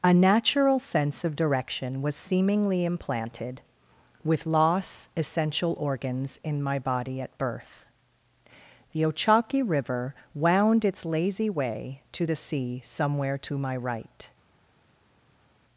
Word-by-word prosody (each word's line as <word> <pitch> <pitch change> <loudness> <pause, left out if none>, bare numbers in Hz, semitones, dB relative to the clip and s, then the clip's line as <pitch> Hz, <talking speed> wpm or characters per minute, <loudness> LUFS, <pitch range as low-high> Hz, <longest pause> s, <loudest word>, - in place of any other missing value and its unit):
A 180 0 +7
natural 230 +9 +6
sense 145 - -1
of 165 -3 -1
direction 135 -3 -1
was 145 0 -1
seemingly 190 +1 +2
implanted 125 -7 -4 0.6
with 160 0 0
loss 160 +4 +2
essential 160 +1 0
organs 135 -2 -3
in 145 -2 -2
my 140 0 -1
body 130 0 -3
at 130 - -10
birth. - - -6 1.1
The 160 - 0
Ochakee 220 - +4
River 135 - -2 0.2
wound 195 +9 +4
its 195 -3 -1
lazy 185 +7 0
way 130 - -4
to 175 - -1
the 165 -1 0
sea 130 -5 -4
somewhere 140 +2 -1
to 140 +1 -4
my 130 -1 -3
right. 120 -3 -7
155 Hz, 120 wpm, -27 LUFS, 135-180 Hz, 1.1 s, A